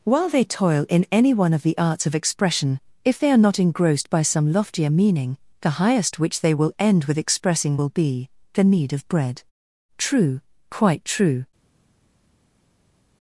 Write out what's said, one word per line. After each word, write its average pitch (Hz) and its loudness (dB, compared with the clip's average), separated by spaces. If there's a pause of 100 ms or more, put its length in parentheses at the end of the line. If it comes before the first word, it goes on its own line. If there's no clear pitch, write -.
While 311 0
they 277 2
toil 160 0
in 175 2
any 240 4
one 185 2
of 151 0
the 160 -2
arts 165 -2
of 151 -2
expression, 156 -2 (260)
if 254 0
they 294 2
are 262 4
not 208 4
engrossed 170 0
by 160 0
some 151 0
loftier 165 -2
meaning, 151 0 (240)
the 147 -2
highest 208 0
which - -4
they 160 2
will 156 -2
end 190 2
with 147 -2
expressing 156 -2
will 143 -2
be, 135 -2 (240)
the 196 0
need 175 2
of 139 -8
bread." 139 -4 (540)
"True 151 0 (300)
quite - 0
true 135 -2 (1800)